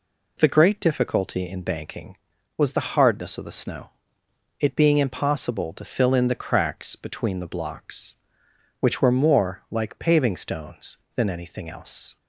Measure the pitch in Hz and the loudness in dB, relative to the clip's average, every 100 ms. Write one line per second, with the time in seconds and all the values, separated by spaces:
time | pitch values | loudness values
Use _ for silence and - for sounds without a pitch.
0 | _ _ _ - 151 - 175 214 165 - | _ _ _ 0 4 6 4 4 -2 0
1 | - 104 95 92 90 92 90 80 78 - | 0 0 0 -4 -4 -4 -4 -6 -6 -12
2 | 87 - _ _ _ - 143 - - - | -14 -18 _ _ _ -2 0 0 -2 4
3 | 131 107 90 - - - - 76 - _ | 4 4 -4 -6 -4 -6 -4 -8 -12 _
4 | _ _ _ _ _ _ 143 - 151 147 | _ _ _ _ _ _ -2 4 4 4
5 | 139 - 143 143 - 107 82 - 101 - | 0 -2 -2 0 -2 -2 -6 -8 -12 0
6 | 127 131 123 - - 110 80 - - - | 4 4 2 0 0 2 0 -4 -6 -6
7 | 90 - 110 92 90 87 78 76 - - | -10 -4 -2 -2 -4 -4 -6 -8 -10 -8
8 | - - _ _ _ _ _ _ 123 - | -8 -10 _ _ _ _ _ _ 0 4
9 | 127 127 151 135 92 92 _ 113 110 - | 2 4 4 4 2 -6 _ -4 -4 -4
10 | - 165 127 90 - 82 76 82 - - | 2 2 2 -2 -6 -6 -8 -12 -14 -14
11 | _ - 107 87 85 - 82 - - - | _ -2 -2 -2 -8 -12 -12 -12 -10 -8
12 | - - | -10 -14